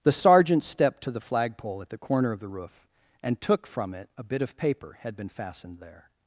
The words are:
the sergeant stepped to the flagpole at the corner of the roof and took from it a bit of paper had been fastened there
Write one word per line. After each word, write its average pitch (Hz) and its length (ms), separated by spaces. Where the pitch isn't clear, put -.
the 147 80
sergeant 175 520
stepped - 400
to 139 80
the 117 100
flagpole 113 600
at 90 80
the 110 80
corner 127 340
of 104 80
the 104 80
roof 95 420
and 120 200
took - 260
from 98 260
it 92 240
a 123 60
bit 131 180
of 127 160
paper 135 460
had 110 140
been 101 140
fastened 90 500
there 87 300